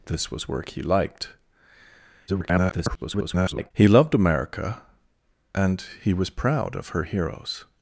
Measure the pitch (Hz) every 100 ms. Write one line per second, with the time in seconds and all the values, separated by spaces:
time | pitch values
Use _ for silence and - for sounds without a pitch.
0 | - 82 - 62 - 65 - - 73 95
1 | 85 - - - _ _ _ - - -
2 | - - - 95 - 90 92 87 82 -
3 | - 101 - 90 92 73 - - 104 113
4 | 156 131 90 76 69 - - 117 - _
5 | _ _ _ _ _ - 95 92 - -
6 | 107 92 92 - 123 147 - 92 - -
7 | 78 98 82 - - - - _